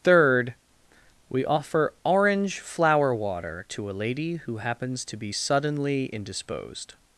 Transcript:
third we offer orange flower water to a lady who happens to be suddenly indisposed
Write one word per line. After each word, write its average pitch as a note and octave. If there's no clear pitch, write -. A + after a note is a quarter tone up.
third C3
we B2+
offer D3+
orange G3
flower D3+
water F2+
to G#2
a F#2+
lady C#3+
who A#2
happens B2
to -
be G#2
suddenly C#3+
indisposed F#2